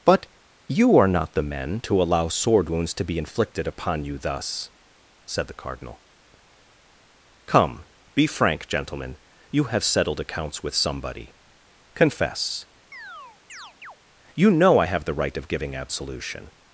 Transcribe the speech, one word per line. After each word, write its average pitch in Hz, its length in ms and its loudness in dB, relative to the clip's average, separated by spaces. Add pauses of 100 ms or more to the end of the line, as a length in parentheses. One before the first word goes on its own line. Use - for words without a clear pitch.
"But 185 220 6 (420)
you 208 300 6
are 101 100 8
not 82 260 2
the 80 100 0
men 73 380 -6
to 98 200 0
allow 85 260 2
sword 92 440 2
wounds 85 240 -2
to 95 100 -6
be 82 140 -4
inflicted 80 500 -4
upon 78 380 -6
you 71 120 -8
thus," - 520 -8 (560)
said - 220 -6
the 76 120 -16
cardinal. 64 400 -12 (1500)
"Come, 80 380 2 (300)
be 147 120 4
frank, 87 440 0
gentlemen, 71 500 -6 (320)
you 143 140 2
have 113 180 -2
settled 87 380 0
accounts 80 420 -8
with 73 140 -6
somebody! 67 580 -4 (600)
Confess; - 680 0 (1700)
you 202 160 6
know 165 280 6
I 85 80 4
have 85 200 -2
the 80 100 -2
right 71 220 -2
of 71 140 -8
giving 76 260 -4
absolution." 67 760 -10 (220)